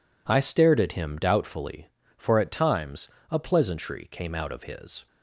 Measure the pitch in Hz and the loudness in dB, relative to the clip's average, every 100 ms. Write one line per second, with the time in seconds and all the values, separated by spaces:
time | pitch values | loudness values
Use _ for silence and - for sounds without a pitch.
0 | _ _ - 123 - - 165 131 90 - | _ _ 0 2 2 4 6 6 2 -2
1 | 78 76 92 92 - 80 71 - - _ | -6 -2 2 2 0 -8 -8 -10 -18 _
2 | _ _ - 110 101 - 160 95 76 69 | _ _ 2 2 2 0 2 2 -2 -10
3 | - _ _ 156 - 175 113 82 - - | -12 _ _ -6 2 2 2 -2 -8 -12
4 | - - 85 80 76 64 - - - - | -12 -8 -6 -4 -4 -8 -10 -12 -12 -14
5 | - _ | -14 _